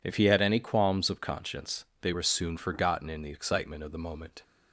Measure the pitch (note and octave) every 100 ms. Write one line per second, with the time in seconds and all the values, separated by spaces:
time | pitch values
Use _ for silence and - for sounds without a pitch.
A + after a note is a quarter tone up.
0 | F#2+ - G2+ G2+ G2+ A2+ - A2 G2 F#2+
1 | - F#2+ - - - C#2+ - - - _
2 | F2+ F2 E2 - E2+ E2 - D#2 F2 E2+
3 | D#2 D#2 D2 C#2+ - G2 - D2+ D2+ D#2+
4 | E2 D2+ D#2 - _ _ _